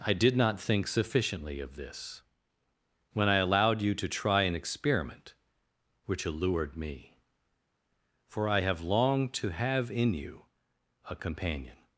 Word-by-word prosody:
I 105 - +3
did 120 +7 +5
not 110 -5 +3
think 100 0 0
sufficiently 105 - -1
of 70 -1 -10
this 70 -1 -11 0.9
when 105 -1 +3
I 100 - +6
allowed 100 +3 +4
you 105 0 +2
to - - -3
try 100 -1 +2
an 90 -3 +1
experiment 80 - -2 0.7
which - - -3
allured 80 -2 -2
me, 75 -6 -10 1.1
for 105 0 -3
I 100 -2 +3
have 95 -3 -1
longed 130 +8 +2
to 105 - -1
have 120 +6 -1
in 120 -2 +2
you 75 -5 -10 0.7
a - - -7
companion. 70 -8 -6
100 Hz, 140 wpm, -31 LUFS, 80-115 Hz, 1.1 s, I